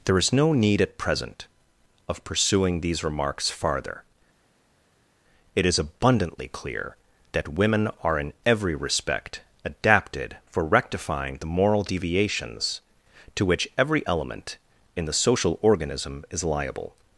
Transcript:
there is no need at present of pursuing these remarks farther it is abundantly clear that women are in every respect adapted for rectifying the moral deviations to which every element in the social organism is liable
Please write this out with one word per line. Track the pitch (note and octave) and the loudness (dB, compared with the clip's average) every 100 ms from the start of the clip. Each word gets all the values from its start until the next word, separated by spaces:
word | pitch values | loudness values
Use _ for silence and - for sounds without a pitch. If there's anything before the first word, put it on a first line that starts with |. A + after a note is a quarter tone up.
there | - F#2+ | 4 2
is | - | 4
no | B2+ D#3 | 2 4
need | C#3+ G#2 G2+ | 4 4 4
at | F#2+ - | 2 0
present | F2+ C#2+ A#1+ - - _ _ _ _ _ - | -2 -2 -4 -14 -20 _ _ _ _ _ -10
of | - | -8
pursuing | - F#2 - G2 F#2 F2 | -6 -2 2 4 2 0
these | E2+ E2 | -2 -2
remarks | E2 D2+ C#2+ - - | -2 -2 -4 -2 -4
farther | - D#2+ C2+ - - _ _ _ _ _ _ _ _ _ _ _ _ _ _ _ | -2 -2 -2 -6 -14 _ _ _ _ _ _ _ _ _ _ _ _ _ _ _
it | - F2+ | 2 2
is | E2 | 2
abundantly | D#2 _ B2+ A#2+ F2 - C2 | -2 _ 4 4 0 -4 -12
clear | - D2 G#1+ - - _ _ _ | -10 -8 -8 -10 -14 _ _ _
that | D#2+ D2 D2+ | -4 -2 2
women | G#2+ G#2+ G#2+ - | 2 4 0 -2
are | E2 D#2 | 0 0
in | D2 - A#2+ | -2 -2 2
every | A2 F#2+ D2 | 2 0 -2
respect | C#2 - - A1+ - - _ _ - | -4 -4 -2 -4 -6 -16 _ _ -10
adapted | - A2 G#2 - - B1+ - _ | -2 4 4 2 -10 -10 -12 _
for | - | -4
rectifying | D#2+ A2 - - - D2 C2+ C2+ | 4 2 2 -10 -6 -4 -4 -6
the | D#2+ | -4
moral | F2 G2+ G#2+ | 2 4 4
deviations | G2 F#2 E2+ F2 G#2 - A#1+ A1 - - _ _ _ - - - | 0 -4 0 0 0 -2 -8 -8 -8 -8 _ _ _ -20 -12 -2
to | |
which | F#2+ E2+ - - | 2 2 0 -2
every | C#3 D#3 | 0 0
element | - F2 C2 G#1+ - - _ _ _ | 0 -2 -4 -10 -14 -18 _ _ _
in | - | -8
the | D#2+ | -4
social | - - A#2+ F#2+ - | 0 2 2 0 2
organism | A2 F#2+ D2+ C2+ C#2 C#2 - | 4 4 0 -8 -10 -12 -10
is | F2+ | -6
liable | F2 D2 C#2 G#1 G1+ _ _ | -4 -4 -4 -8 -12 _ _